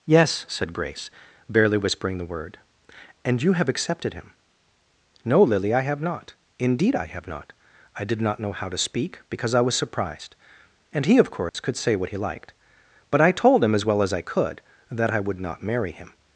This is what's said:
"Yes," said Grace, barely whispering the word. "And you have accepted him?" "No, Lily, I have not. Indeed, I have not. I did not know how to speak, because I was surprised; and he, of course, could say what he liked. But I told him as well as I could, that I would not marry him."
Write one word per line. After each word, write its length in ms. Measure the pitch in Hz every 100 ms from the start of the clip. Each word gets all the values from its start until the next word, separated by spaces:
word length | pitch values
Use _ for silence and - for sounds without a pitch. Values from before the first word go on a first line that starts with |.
"Yes," 400 | - 160 165 - -
said 260 | - 82
Grace, 380 | 87 73 - - - - _ -
barely 300 | 110 110 104
whispering 400 | 98 - 95 92
the 80 |
word. 320 | 87 85 80 - _ _ - - - _
"And 200 | 123 123
you 100 | 156
have 160 | 170 147
accepted 460 | - - 170 104
him?" 180 | 85 - _ _ _ _ _ _ _ _ _
"No, 200 | 117 147
Lily, 320 | 175 101 101
I 60 | 123
have 200 | 135 143
not. 320 | 165 156 - _ _ -
Indeed, 380 | 123 123 202
I 100 | -
have 220 | 80 90 90
not. 260 | 78 - - _ _ _
I 80 | -
did 160 | 104 110
not 200 | 110 104
know 120 | 104
how 160 | 95 95
to 120 | 90
speak, 400 | - 117 170 - _
because 240 | 113 120
I 80 | 123
was 140 | 123
surprised; 600 | 117 - - 90 76 - _ _ - _ _ _
and 140 | 147
he, 140 | 139 254
of 120 | -
course, 280 | - 85 -
could 180 | - -
say 180 | -
what 140 | 101 92
he 80 | 98
liked. 340 | 101 80 - _ _ _ _ _ _
But 100 | 143
I 100 | 165
told 320 | 180 247 254
him 120 | 113
as 100 | 107
well 160 | 104 104
as 100 | 95
I 120 | 92
could, 380 | - - 98 - _ _ _
that 220 | 117 113
I 80 | 107
would 200 | 101 90
not 220 | 90 -
marry 300 | 98 120 95
him." 200 | - 85 _ _